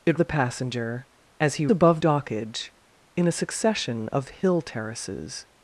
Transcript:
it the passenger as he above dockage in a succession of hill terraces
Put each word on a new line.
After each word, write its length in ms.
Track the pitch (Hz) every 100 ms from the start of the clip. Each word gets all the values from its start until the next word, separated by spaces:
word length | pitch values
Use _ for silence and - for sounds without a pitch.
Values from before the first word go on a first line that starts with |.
it 140 | - 160
the 80 |
passenger 800 | 165 151 123 - 127 120 117 123 - _ _ _
as 160 | 151
he 120 | - 147
above 320 | 185 170 160
dockage 680 | 160 147 - 107 110 117 - _ _ _ _ -
in 100 | 175
a 40 |
succession 760 | - 170 - 226 208 - 117 110
of 160 | 139 131
hill 340 | - 190 175
terraces 840 | - 117 110 110 - 98 78 - - _